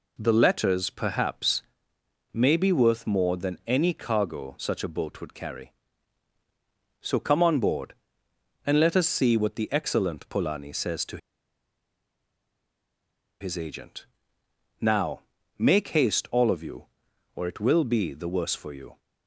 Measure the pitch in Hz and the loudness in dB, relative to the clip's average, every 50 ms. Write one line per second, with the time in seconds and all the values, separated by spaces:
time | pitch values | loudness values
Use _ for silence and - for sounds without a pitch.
0 | _ _ _ - 107 113 110 110 127 175 196 - - 98 92 92 92 - _ - | _ _ _ -2 0 2 6 6 6 4 4 2 0 2 2 0 -2 -6 _ -4
1 | 113 101 92 123 110 78 - _ - - - - - _ _ _ _ _ _ _ | -4 -2 -2 -2 -2 -2 -4 _ -4 -4 -4 -4 -8 _ _ _ _ _ _ _
2 | _ _ _ _ _ _ - 113 120 135 160 165 185 196 185 143 120 117 113 - | _ _ _ _ _ _ -2 2 2 2 4 4 2 2 4 4 4 4 4 2
3 | - 110 101 95 90 87 90 90 92 92 90 - _ - 123 135 165 180 170 - | -2 -2 0 2 2 2 0 0 -2 -6 -6 -6 _ -2 0 2 2 0 -2 -4
4 | - - 117 107 101 82 78 71 67 67 67 - - - 95 - - 87 78 87 | -4 -2 0 0 0 -2 -4 -8 -8 -10 -10 -8 -6 -6 -4 -4 -4 -6 -4 -4
5 | 80 76 - - 85 76 _ - 90 78 65 64 65 - _ _ _ _ _ _ | -4 -4 -6 -12 -14 -14 _ -10 -10 -8 -8 -10 -14 -18 _ _ _ _ _ _
6 | _ _ _ _ _ _ _ _ _ _ _ _ _ _ _ _ _ _ _ _ | _ _ _ _ _ _ _ _ _ _ _ _ _ _ _ _ _ _ _ _
7 | - - - 113 - - 147 160 175 170 160 131 107 92 80 71 65 - - _ | -4 -2 -2 -2 2 2 2 4 4 2 2 2 2 0 0 -2 -6 -10 -16 _
8 | _ _ _ _ _ _ _ _ _ _ _ _ _ 143 147 147 156 165 160 190 | _ _ _ _ _ _ _ _ _ _ _ _ _ 0 2 4 2 4 2 2
9 | 170 - - - 135 120 117 110 104 104 _ - 107 - - 156 - - - 117 | 0 0 0 2 4 4 4 4 2 0 _ -4 -4 -2 -2 -4 -2 0 0 0
10 | 98 87 82 76 - _ - 104 87 78 76 71 71 71 73 - - 90 82 78 | 0 0 -4 -6 -14 _ -4 -2 -2 -2 -4 -6 -10 -10 -8 -6 -4 -4 -4 -4
11 | - - - 87 _ _ _ _ _ _ _ _ _ _ _ _ _ _ _ _ | -6 -8 -8 -14 _ _ _ _ _ _ _ _ _ _ _ _ _ _ _ _
12 | _ _ _ _ _ _ _ _ _ _ _ _ _ _ _ _ _ _ _ _ | _ _ _ _ _ _ _ _ _ _ _ _ _ _ _ _ _ _ _ _
13 | _ _ _ _ _ _ _ _ 101 95 85 90 82 80 67 - 60 - _ - | _ _ _ _ _ _ _ _ -8 -6 -4 -4 -6 -6 -8 -12 -14 -14 _ -18
14 | - _ _ _ _ _ _ _ _ _ _ _ _ _ _ _ 113 110 110 104 | -20 _ _ _ _ _ _ _ _ _ _ _ _ _ _ _ 0 2 2 2
15 | 90 78 71 - _ _ _ _ _ _ _ - 110 131 180 202 202 - - 160 | 0 -2 -4 -8 _ _ _ _ _ _ _ 0 4 4 4 4 0 0 2 2
16 | 135 110 - - - - - 123 123 113 95 78 82 76 64 62 - _ _ _ | 2 4 2 -2 -4 0 2 2 4 4 2 0 -4 -10 -10 -12 -16 _ _ _
17 | _ _ _ _ _ _ _ - 90 87 - - 101 120 156 170 147 117 120 113 | _ _ _ _ _ _ _ -6 -6 -4 -4 0 0 2 2 2 2 2 0 0
18 | 95 78 69 76 85 85 90 92 85 - - - - 76 71 67 67 60 62 _ | 0 -2 -4 -6 -6 -2 -2 -2 -2 -2 -4 -6 -8 -12 -10 -10 -14 -16 -18 _
19 | _ _ _ _ _ | _ _ _ _ _